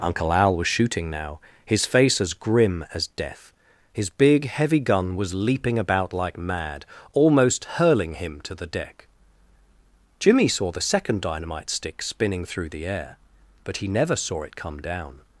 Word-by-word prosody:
Uncle 85 -1 -1
Al 95 +1 +5
was 85 0 -2
shooting 115 -8 +1
now, 75 0 -8 0.2
his 110 -2 +2
face 130 +1 +5
as 95 -5 -1
grim 105 -4 +2
as 80 -1 -2
death. 75 - -10 0.4
His 105 -3 -3
big 140 +8 +5
heavy 150 +4 +1
gun 95 -8 0
was 95 -1 -4
leaping 120 +4 0
about 95 -4 0
like 90 -1 -4
mad, 85 -5 -6 0.3
almost 140 -4 +5
hurling 115 - +2
him 75 -4 -10
to - - -9
the - - -10
deck. - - -9 1.1
Jimmy 225 +5 +6
saw - - 0
the - - -8
second 155 - 0
dynamite 80 -1 -7
stick - - -4
spinning 95 -5 -2
through 90 -3 -7
the 80 +1 -10
air, 85 -9 -7 0.5
but - - -6
he 100 - -6
never 95 - +1
saw - - -3
it - - -14
come 75 - -10
down. 80 -3 -9
95 Hz, 170 wpm, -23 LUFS, 80-120 Hz, 1.1 s, Jimmy